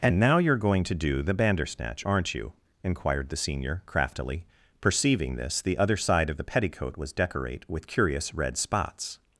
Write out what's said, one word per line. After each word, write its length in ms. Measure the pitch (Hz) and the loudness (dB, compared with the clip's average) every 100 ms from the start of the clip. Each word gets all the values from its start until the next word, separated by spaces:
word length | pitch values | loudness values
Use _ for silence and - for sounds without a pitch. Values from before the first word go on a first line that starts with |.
"And 180 | 131 90 | 4 4
now 200 | 123 170 | 6 6
you're 180 | 170 127 | 4 2
going 260 | 101 95 | 4 2
to 100 | 90 | 2
do 260 | 87 78 67 | 0 0 0
the 120 | 76 | 0
Bandersnatch, 680 | 95 110 90 69 - 58 55 | 2 2 2 -2 -6 -8 -6
aren't 280 | 98 98 90 | -2 0 0
you?" 180 | 64 53 - _ _ | -6 -10 -14 _ _
inquired 440 | 92 85 - 69 67 | -4 -2 0 -2 -2
the 80 | 69 | -6
senior 460 | - 69 65 87 | -4 -4 -2 -4
craftily, 600 | - 80 67 - 65 73 - _ _ _ | -2 -2 -2 -4 -6 -8 -10 _ _ _
perceiving 540 | 104 - 143 120 67 | 0 2 2 2 0
this 260 | 62 64 - | -4 -6 -4
the 160 | 95 90 | -2 2
other 200 | 101 107 | 2 2
side 340 | - 85 80 | 2 2 2
of 80 | 73 | -2
the 80 | |
petticoat 540 | - - 98 - 65 - | -2 -2 -2 -4 -10 -8
was 160 | 76 | -8
decorate 500 | - 87 - 62 64 - | -2 -2 -2 -6 -8 -6
with 160 | 78 - | -8 -4
curious 460 | - 92 69 - | 2 2 2 -4
red 240 | - 69 62 | -4 -4 -4
spots. 640 | - 107 - - - - _ | -2 -2 -4 -8 -12 -12 _